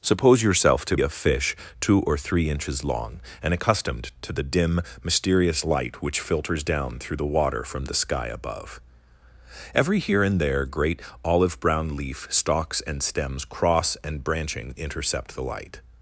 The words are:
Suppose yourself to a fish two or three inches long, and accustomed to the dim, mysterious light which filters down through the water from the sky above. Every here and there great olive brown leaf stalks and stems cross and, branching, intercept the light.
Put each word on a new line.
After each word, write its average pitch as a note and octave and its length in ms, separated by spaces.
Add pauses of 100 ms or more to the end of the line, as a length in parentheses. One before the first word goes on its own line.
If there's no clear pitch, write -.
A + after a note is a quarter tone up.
Suppose A#2+ 380
yourself F2 440
to F2+ 160
a C#2 80
fish - 480 (240)
two G2 220
or D2 140
three E2 320
inches D2 360
long, A#1 360 (220)
and D#2+ 100
accustomed F2 680
to - 100
the C#2+ 140
dim, E2+ 360 (220)
mysterious F2+ 640
light C#2 360
which C#2+ 200
filters D#2 420
down C#2+ 380
through - 160
the D2 160
water C#2+ 320
from - 220
the - 80
sky A#1+ 340
above. - 520 (960)
Every D#3+ 240
here G2+ 260
and G2 160
there C#2 280
great D2 340 (240)
olive E2+ 340
brown D#2 380
leaf C#2 340
stalks - 520
and C#2+ 200
stems C2+ 440
cross E2+ 580
and, D2+ 180
branching, C#2+ 540
intercept D2 580
the C2 80
light. - 380 (220)